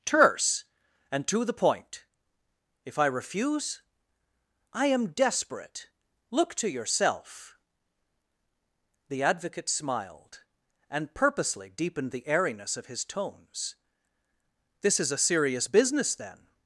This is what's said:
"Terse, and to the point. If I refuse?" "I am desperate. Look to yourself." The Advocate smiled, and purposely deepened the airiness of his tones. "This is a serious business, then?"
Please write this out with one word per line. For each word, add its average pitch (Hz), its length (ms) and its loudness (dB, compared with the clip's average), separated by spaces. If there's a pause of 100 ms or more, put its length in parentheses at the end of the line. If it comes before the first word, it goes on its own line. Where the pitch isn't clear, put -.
"Terse, - 600 4 (460)
and 139 160 -2
to 233 180 0
the 226 80 -2
point. 139 520 0 (800)
If 131 120 -8
I 151 80 4
refuse?" 208 800 -2 (920)
"I 262 140 0
am 247 260 0
desperate. - 800 -2 (400)
Look 330 240 0
to 220 140 -2
yourself." - 880 -2 (1500)
The 135 120 -4
Advocate 170 480 -2
smiled, 107 760 -6 (460)
and 151 240 -6
purposely 165 560 0
deepened 147 420 -4
the 127 160 -10
airiness 147 520 -2
of 117 80 -14
his 123 180 -10
tones. 104 720 -8 (1080)
"This 196 180 2
is 143 100 0
a 139 80 -2
serious 139 480 2
business, 254 500 4
then?" - 360 -14 (160)